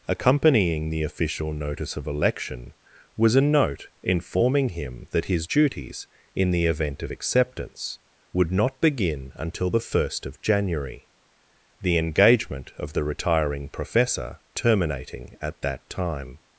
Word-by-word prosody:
Accompanying 110 Hz, -, +4 dB
the 80 Hz, 0 st, -2 dB
official 75 Hz, 0 st, -3 dB
notice 75 Hz, -1 st, -5 dB
of -, -, -7 dB
election 65 Hz, -4 st, -2 dB, 0.4 s
was 115 Hz, +1 st, +4 dB
a 135 Hz, -, +8 dB
note 145 Hz, -, +2 dB
informing 125 Hz, +9 st, +2 dB
him 70 Hz, -8 st, -8 dB
that 85 Hz, -, 0 dB
his 85 Hz, -4 st, -1 dB
duties, 130 Hz, -, 0 dB, 0.3 s
in 95 Hz, -1 st, +2 dB
the 85 Hz, -1 st, +2 dB
event 75 Hz, -3 st, -1 dB
of -, -, -5 dB
acceptance, 125 Hz, 0 st, -1 dB, 0.3 s
would 90 Hz, -2 st, +2 dB
not 130 Hz, +8 st, +1 dB
begin 85 Hz, -, +1 dB
until 85 Hz, +3 st, -3 dB
the 115 Hz, -, +2 dB
first 115 Hz, -, -1 dB
of -, -, -10 dB
January, 90 Hz, -10 st, -1 dB, 0.7 s
the 90 Hz, -2 st, +3 dB
engagement 80 Hz, -, +4 dB
of 75 Hz, 0 st, -7 dB
the -, -, 0 dB
retiring 75 Hz, -2 st, 0 dB
professor 120 Hz, -, 0 dB
terminating 80 Hz, -, -1 dB
at -, -, -6 dB
that 70 Hz, -1 st, -5 dB
time. 70 Hz, -7 st, -5 dB
85 Hz, 135 wpm, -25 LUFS, 75-115 Hz, 0.7 s, a